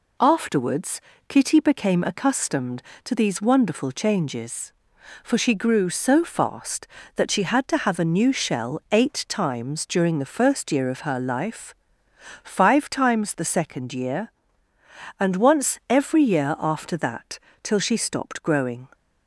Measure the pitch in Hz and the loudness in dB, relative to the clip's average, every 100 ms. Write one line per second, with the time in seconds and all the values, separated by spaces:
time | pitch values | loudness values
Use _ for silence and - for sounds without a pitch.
0 | _ _ 262 330 - 147 123 147 - - | _ _ 4 4 0 -2 0 -4 -4 -12
1 | _ _ _ - - 311 302 277 202 175 | _ _ _ 2 4 4 4 0 2 2
2 | 175 - 277 - - 143 123 123 - - | 0 -2 -2 -2 -2 -2 -4 -8 -12 -18
3 | - 240 208 185 208 269 220 - 135 - | -4 0 0 2 2 4 2 -2 -6 -2
4 | 214 202 147 120 117 - - _ _ _ | 0 0 -2 -6 -10 -12 -14 _ _ _
5 | - - - 233 - 196 233 226 180 - | -20 -20 -4 0 0 0 2 2 2 -2
6 | - 294 339 - 117 113 - - - - | 2 2 2 0 -2 -2 -10 -12 -12 -20
7 | - - 180 - 175 233 - 311 214 185 | -12 -4 -2 0 0 0 0 -2 0 0
8 | 165 170 254 254 - 127 117 151 _ 214 | 0 2 2 0 -2 -4 -4 -8 _ 2
9 | 254 - - - 160 123 120 151 - 180 | 2 -2 -8 -4 -2 -2 -6 -8 -4 0
10 | 170 160 135 - 254 277 - 143 127 127 | 0 0 -4 0 0 0 -2 -2 0 -4
11 | 151 127 127 123 196 - - - _ _ | -4 -4 -2 -2 -4 -8 -20 -20 _ _
12 | _ _ - - - - 190 277 - - | _ _ -20 -20 -10 2 4 4 0 0
13 | 254 226 208 - - 190 156 143 127 127 | 2 2 -2 -6 -4 -2 -4 -8 -8 -6
14 | 127 147 220 _ _ _ _ _ _ - | -4 -4 -8 _ _ _ _ _ _ -20
15 | - - 190 185 240 311 - - - 254 | -20 -2 -2 4 4 4 0 -6 0 0
16 | - 320 269 165 139 160 160 156 - 165 | 4 2 4 2 0 -2 -2 -2 -4 -4
17 | 135 117 _ - _ _ - 208 - 226 | -4 -6 _ -20 _ _ -2 -2 0 -2
18 | - 131 - - - 147 127 120 131 _ | -2 -6 -8 -8 -2 0 0 -6 -14 _
19 | _ _ | _ _